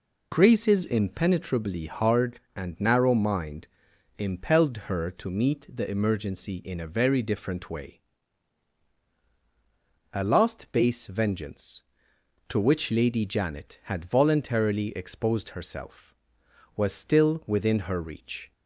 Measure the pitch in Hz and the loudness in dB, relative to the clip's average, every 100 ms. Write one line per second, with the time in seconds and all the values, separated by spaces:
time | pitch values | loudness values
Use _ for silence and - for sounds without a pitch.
0 | _ _ _ - 208 220 - 202 175 117 | _ _ _ 6 6 6 4 2 2 0
1 | 98 - 170 175 - 123 107 87 78 - | 0 0 0 0 0 -2 -2 -4 -6 0
2 | 110 120 123 - _ - 92 82 104 123 | 2 2 0 -6 _ -8 -8 -2 2 4
3 | 127 120 104 98 78 76 - _ _ _ | 4 4 2 0 -4 -10 -14 _ _ _
4 | _ - 101 90 - 160 156 110 - 92 | _ -6 -4 -4 2 4 4 0 -4 -4
5 | 85 - 95 95 127 147 - 123 107 101 | -4 -6 -6 0 0 -2 -8 -6 -4 0
6 | 107 107 101 92 - 92 - 87 82 98 | 0 0 -2 -6 -6 -8 -8 -8 -6 0
7 | 127 135 107 101 - 92 - 78 67 _ | 2 0 0 -4 -4 -6 -6 -10 -10 _
8 | _ _ _ _ _ _ _ _ _ _ | _ _ _ _ _ _ _ _ _ _
9 | _ _ _ _ _ _ _ _ _ _ | _ _ _ _ _ _ _ _ _ _
10 | _ 98 98 151 226 - - 117 120 120 | _ -4 0 2 2 -2 -2 2 2 0
11 | - 95 107 92 73 - - - _ _ | -6 -2 0 -2 -8 -12 -16 -16 _ _
12 | _ _ _ _ _ 107 107 156 - 110 | _ _ _ _ _ 0 2 2 0 2
13 | 120 117 104 107 87 71 - - - 92 | 2 0 -2 -2 -4 -6 -14 -20 -8 -8
14 | 82 123 151 151 - 117 107 104 104 - | 0 4 4 2 0 0 0 0 -4 -6
15 | - - 113 113 - 90 85 - - - | -10 -4 -2 -2 -4 -10 -8 -10 -12 -18
16 | - _ _ _ _ _ _ - 101 - | -20 _ _ _ _ _ _ -2 -2 -2
17 | - 151 156 156 - 104 107 110 95 90 | 2 4 4 0 -2 0 2 0 0 -4
18 | 80 78 - - - _ | -4 -12 -14 -14 -16 _